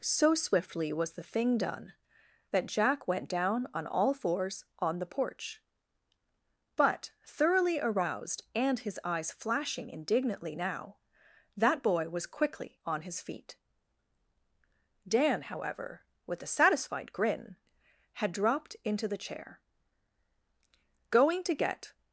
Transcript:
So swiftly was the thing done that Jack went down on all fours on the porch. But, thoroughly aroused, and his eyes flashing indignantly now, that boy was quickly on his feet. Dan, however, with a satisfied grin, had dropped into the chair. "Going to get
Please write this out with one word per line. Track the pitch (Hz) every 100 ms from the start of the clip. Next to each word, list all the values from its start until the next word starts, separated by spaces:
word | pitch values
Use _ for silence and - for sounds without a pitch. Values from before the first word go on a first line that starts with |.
So | - - 311
swiftly | 311 - 185 - 170 156
was | 151 165
the | - -
thing | 220 240 240
done | 170 - 165 - _ _ _ _ _
that | 190 175
Jack | - 226 285 -
went | 180 -
down | 175 180 233 247
on | 165 156
all | - 226
fours | 277 180 180 190 - - _
on | 170 175
the | 180
porch. | - 233 - - - _ _ _ _ _ _ _ _ _ _ _ -
But, | 277 - - _ -
thoroughly | - 311 370 359 339
aroused, | 240 196 175 104 104 - _
and | 220 262 254
his | 214 180
eyes | 175 165 160
flashing | - 220 240 294 - 147
indignantly | 160 156 233 254 196 165
now, | 156 180 156 - - _ _ _ _ _ -
that | 226 302
boy | 220 175 160
was | 170
quickly | - - 294 - - _ -
on | 156
his | 165 175
feet. | - - - - _ _ _ _ _ _ _ _ _ _ _ _ _ _ 190
Dan, | 226 294 185
however, | - 165 147 - - - _ _
with | - 175
a | 156
satisfied | - 330 330 - 135 -
grin, | - 220 170 - 185 _ _ _ _ _
had | - 202
dropped | 170 208 285 - -
into | 214 208 214
the | 196
chair. | - - - 180 _ _ _ _ _ _ _ _ _ _ _ _ _ _ _
"Going | 233 294 359
to | 359
get | 320 156 - - _ _